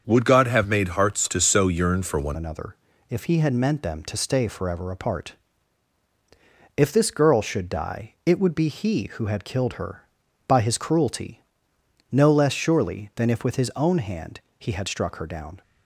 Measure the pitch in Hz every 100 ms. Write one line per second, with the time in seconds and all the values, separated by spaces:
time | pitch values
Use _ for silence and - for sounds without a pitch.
0 | - 120 120 131 123 120 98 104 92 92
1 | 104 - - 92 - 104 95 85 87 90
2 | 90 - 73 71 82 78 - - _ _
3 | _ 120 - 170 156 123 131 151 87 78
4 | 78 - - 135 110 - 92 87 90 92
5 | 120 87 - - _ _ _ _ _ _
6 | _ _ _ _ _ _ _ - 143 226
7 | 214 - 156 120 - 104 92 80 90 98
8 | 113 _ - 180 190 156 156 - 214 151
9 | 95 - 107 101 - 131 123 - 92 -
10 | _ _ _ _ - 131 110 - - 165
11 | 139 - - - _ _ _ _ _ _
12 | _ 123 147 147 143 - - 165 92 98
13 | 104 - 117 117 127 127 123 127 160 180
14 | 101 85 - - _ _ - 87 95 -
15 | 90 - 82 82 76 90 _ _